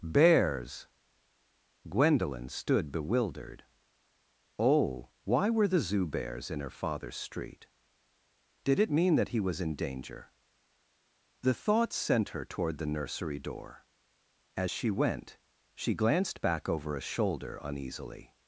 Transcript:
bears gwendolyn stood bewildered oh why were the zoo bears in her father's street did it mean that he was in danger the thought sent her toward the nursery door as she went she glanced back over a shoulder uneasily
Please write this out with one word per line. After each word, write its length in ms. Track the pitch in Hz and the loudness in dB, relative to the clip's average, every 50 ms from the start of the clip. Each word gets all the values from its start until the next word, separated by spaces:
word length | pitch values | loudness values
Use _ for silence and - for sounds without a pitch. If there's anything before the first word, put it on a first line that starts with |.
| 82 | -8
bears 840 | 82 78 139 156 175 170 131 98 78 69 64 62 62 - - - _ _ _ _ _ _ _ _ _ _ _ _ _ _ _ _ _ _ _ _ | 2 4 6 8 8 8 6 4 2 0 -4 -6 -8 -12 -14 -16 _ _ _ _ _ _ _ _ _ _ _ _ _ _ _ _ _ _ _ _
gwendolyn 640 | 80 82 104 139 165 156 120 90 76 65 60 62 65 | -2 2 4 4 6 4 4 2 0 -2 -6 -8 -8
stood 420 | - - - - 139 107 85 71 | -10 -8 -2 0 2 2 0 0
bewildered 720 | 71 82 76 80 110 127 113 90 67 73 58 57 57 - - _ _ _ _ _ _ _ _ _ _ _ _ _ _ _ _ _ _ | -4 -4 -2 0 0 0 0 -2 -4 -8 -12 -12 -14 -16 -20 _ _ _ _ _ _ _ _ _ _ _ _ _ _ _ _ _ _
oh 520 | - 110 127 147 156 113 71 64 64 64 - _ _ _ | 2 4 4 4 4 4 0 -2 -6 -10 -14 _ _ _
why 260 | 95 113 143 185 226 | 0 2 2 2 2
were 160 | 226 220 208 | 2 2 2
the 120 | 180 175 165 | 4 4 2
zoo 280 | 107 82 101 98 92 | 2 2 2 0 2
bears 420 | 80 78 71 60 58 58 60 64 - | 0 0 -4 -4 -4 -6 -8 -6 -4
in 100 | 80 73 | -4 -4
her 120 | 71 67 | -4 -6
father's 440 | - - - 82 76 71 - 62 - | -6 -4 -4 -2 -2 -4 -6 -8 -10
street 520 | - - - - 87 64 55 - _ - _ _ _ _ _ _ _ _ _ _ _ _ _ _ _ _ _ _ _ _ | -10 -12 -8 -8 -8 -8 -8 -12 _ -20 _ _ _ _ _ _ _ _ _ _ _ _ _ _ _ _ _ _ _ _
did 160 | 139 135 180 | 2 4 4
it 100 | 214 226 | 4 2
mean 240 | 147 156 175 185 165 | 4 4 4 6 6
that 160 | 127 104 - | 4 4 2
he 100 | 120 113 | 0 0
was 220 | 98 92 82 82 | 0 0 0 0
in 140 | 90 80 78 | -2 -2 -2
danger 560 | 69 85 69 67 65 64 - 58 55 - - _ _ _ _ _ _ _ _ _ _ _ _ _ _ _ _ _ _ _ _ _ _ - | -2 -2 -4 -4 -8 -8 -10 -12 -14 -14 -18 _ _ _ _ _ _ _ _ _ _ _ _ _ _ _ _ _ _ _ _ _ _ 0
the 100 | 127 123 | 0 0
thought 400 | - - - 208 226 233 220 - | 2 0 2 2 2 2 0 -2
sent 360 | - - - 135 113 101 - | -6 0 2 2 2 2 0
her 160 | - 78 65 | -4 -8 -8
toward 340 | - - - 90 82 78 71 | -6 -4 -2 -2 -2 -2 -2
the 140 | 80 73 76 | -2 -2 -2
nursery 440 | 76 71 65 - - 98 78 71 | -2 -4 -4 -6 -6 -4 -4 -4
door 480 | 71 69 76 64 53 52 53 - - _ _ _ _ _ _ _ _ _ _ _ _ _ _ _ | -6 -6 -8 -8 -8 -12 -14 -16 -20 _ _ _ _ _ _ _ _ _ _ _ _ _ _ _
as 140 | - 95 92 | -4 -4 -2
she 200 | - - - 110 | -2 -2 0 0
went 480 | 98 104 147 123 78 64 - - - _ _ _ _ _ _ _ _ | 2 2 0 0 -2 -4 -8 -14 -20 _ _ _ _ _ _ _ _
she 200 | - - 127 101 | -6 -2 -2 0
glanced 460 | - 107 110 139 180 196 - - - | 2 2 2 4 2 0 -2 -4 -2
back 280 | - 92 85 80 _ - | 0 0 0 0 _ -2
over 260 | 85 78 73 76 73 | -2 -2 -2 -4 -4
a 60 | 69 | -4
shoulder 580 | - - - - 110 101 85 67 67 62 53 50 | -4 -6 -2 0 0 0 0 -2 -4 -8 -10 -8
uneasily 720 | - 73 71 69 67 65 64 - 67 58 55 53 55 - _ _ _ | -6 -6 -4 -4 -6 -6 -8 -8 -10 -10 -10 -12 -16 -20 _ _ _